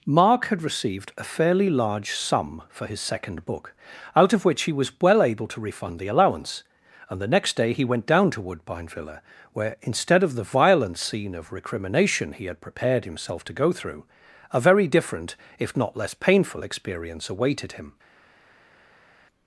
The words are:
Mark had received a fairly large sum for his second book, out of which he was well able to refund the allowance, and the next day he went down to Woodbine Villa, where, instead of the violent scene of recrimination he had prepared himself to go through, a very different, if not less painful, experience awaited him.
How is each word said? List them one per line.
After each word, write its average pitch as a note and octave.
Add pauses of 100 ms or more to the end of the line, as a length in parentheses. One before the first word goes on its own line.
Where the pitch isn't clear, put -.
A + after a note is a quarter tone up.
Mark G3
had E3+
received G2
a -
fairly F#3
large G#2+
sum D#2+
for -
his G2+
second -
book, - (400)
out F#3
of G3
which E3+
he F3+
was C#3
well G3+
able A2+
to -
refund F#2
the F#2
allowance, C3+ (480)
and F#2+
the G2+
next F3+
day A#2
he C3
went A#2+
down E3+
to G#2+
Woodbine F2
Villa, D2+ (320)
where, G#2+
instead F3
of D#3
the A#2
violent C#3
scene G2+
of E2
recrimination G2
he -
had F2
prepared B2
himself E2
to -
go D3
through, D2+ (440)
a C3
very F#3
different, F#2 (240)
if -
not A#2+
less G#2+
painful, -
experience E2+
awaited A2
him. D2+ (1500)